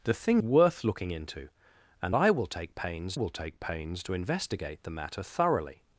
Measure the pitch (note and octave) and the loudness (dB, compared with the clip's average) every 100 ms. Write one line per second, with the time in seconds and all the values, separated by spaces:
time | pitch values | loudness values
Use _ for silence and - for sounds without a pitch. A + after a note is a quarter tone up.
0 | - - - A#3 A2+ C#3 F3 - A2+ - | 0 0 4 4 6 6 6 4 -2 0
1 | F2+ E2 D#2+ D2 C2+ _ _ _ _ _ | -4 -6 -8 -12 -14 _ _ _ _ _
2 | F2+ A#2+ G3+ E3+ F#2+ E2+ E2+ - F2 E2 | 0 4 4 4 -2 -6 -10 -6 -6 -4
3 | F2+ B2+ G2+ - D#2 - - E2 D#2+ F2 | -6 -2 -4 -4 -8 -8 -8 -6 -6 -6
4 | - F#2 F2+ F3+ - G2+ D2 D2+ - D#2+ | -4 -4 -2 -4 -2 -6 -6 -8 -10 -8
5 | D2+ - F#2 - F3 B2 D2 C#2 _ | -8 -8 -8 0 2 2 -2 -12 _